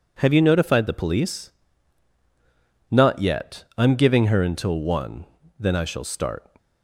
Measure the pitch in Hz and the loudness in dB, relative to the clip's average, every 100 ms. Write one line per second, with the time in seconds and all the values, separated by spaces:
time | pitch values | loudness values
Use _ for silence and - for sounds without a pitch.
0 | _ - 135 151 156 165 160 123 107 - | _ -2 2 4 4 4 2 0 0 -4
1 | 87 92 175 - - _ _ _ _ _ | -2 -2 -2 -8 -16 _ _ _ _ _
2 | _ _ _ _ _ _ _ _ _ 117 | _ _ _ _ _ _ _ _ _ 4
3 | 135 - 95 73 - - _ - 123 127 | 4 2 -4 -4 -8 -18 _ 0 0 4
4 | 135 123 107 107 87 85 98 82 78 82 | 4 4 2 2 0 -2 -4 -4 -2 -4
5 | 60 57 85 _ _ _ 101 90 82 - | -4 -14 -18 _ _ _ -2 -2 -4 -8
6 | 64 - 65 52 _ _ _ _ | -12 -6 -6 -6 _ _ _ _